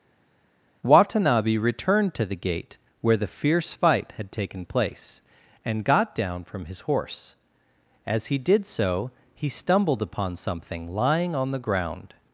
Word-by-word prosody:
Watanabe 115 - +6
returned 175 - +1
to 115 - -1
the 100 0 -6
gate 85 -1 -5 0.3
where 115 -1 +5
the 105 -2 -3
fierce 160 +7 0
fight 155 - +2
had 105 -2 -9
taken 95 -4 -6
place, - - -3 0.4
and 110 -1 -3
got 215 - +3
down 90 -5 -4
from 90 0 -10
his 95 +1 -8
horse. 85 - -3 0.7
As 110 0 -1
he 140 - 0
did 195 - +3
so 100 - -1 0.3
he 150 -1 -3
stumbled 180 - +2
upon 95 -4 -4
something 85 0 -7
lying 155 - +1
on 130 0 -1
the 135 - -2
ground. 95 -9 -4
110 Hz, 145 wpm, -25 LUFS, 95-150 Hz, 0.7 s, Watanabe